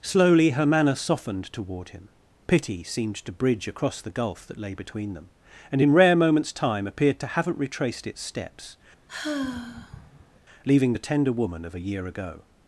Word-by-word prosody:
Slowly 170 Hz, -4 st, +6 dB
her 150 Hz, +3 st, 0 dB
manner 150 Hz, -2 st, +4 dB
softened 115 Hz, -, -3 dB
toward 95 Hz, -4 st, -10 dB
him, -, -, -20 dB, 0.4 s
pity 115 Hz, -, +1 dB
seemed 110 Hz, -1 st, -5 dB
to -, -, -10 dB
bridge 120 Hz, +1 st, -1 dB
across -, -, -4 dB
the -, -, -11 dB
gulf -, -, -6 dB
that -, -, -14 dB
lay 100 Hz, -3 st, -9 dB
between 105 Hz, +1 st, -9 dB
them, 85 Hz, +1 st, -16 dB, 0.4 s
and 135 Hz, -1 st, +1 dB
in 145 Hz, +1 st, +6 dB
rare 180 Hz, +1 st, +9 dB
moments 160 Hz, -2 st, +3 dB
time 100 Hz, -4 st, -2 dB
appeared 140 Hz, +6 st, +1 dB
to -, -, -7 dB
haven't 170 Hz, -1 st, -2 dB
retraced 140 Hz, -1 st, -4 dB
its -, -, -10 dB
steps, -, -, -10 dB, 1.9 s
leaving 135 Hz, -3 st, +4 dB
the 110 Hz, -, -1 dB
tender 145 Hz, -4 st, 0 dB
woman 85 Hz, -9 st, -4 dB
of 85 Hz, -, -13 dB
a 90 Hz, -, -9 dB
year 95 Hz, 0 st, -6 dB
ago. 90 Hz, -2 st, -11 dB
125 Hz, 170 wpm, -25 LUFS, 100-150 Hz, 1.9 s, rare